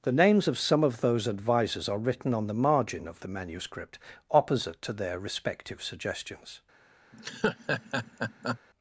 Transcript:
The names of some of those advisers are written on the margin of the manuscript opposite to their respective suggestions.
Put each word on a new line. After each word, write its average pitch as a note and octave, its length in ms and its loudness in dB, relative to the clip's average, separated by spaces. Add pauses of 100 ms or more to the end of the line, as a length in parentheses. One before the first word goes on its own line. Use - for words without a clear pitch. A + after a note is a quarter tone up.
The C3+ 80 0
names F#3 380 6
of C3 100 0
some D3+ 240 4
of B2+ 200 2
those A#2+ 260 2
advisers G#2+ 640 0
are G2+ 80 0
written B2 360 -2
on A2 140 -2
the G#2 60 -4
margin C3 520 2
of E2 140 -14
the - 80 -12
manuscript F2+ 680 -10 (340)
opposite C#3 520 2
to A2+ 100 -6
their F2+ 260 -4
respective - 640 -8
suggestions. - 800 -10 (2250)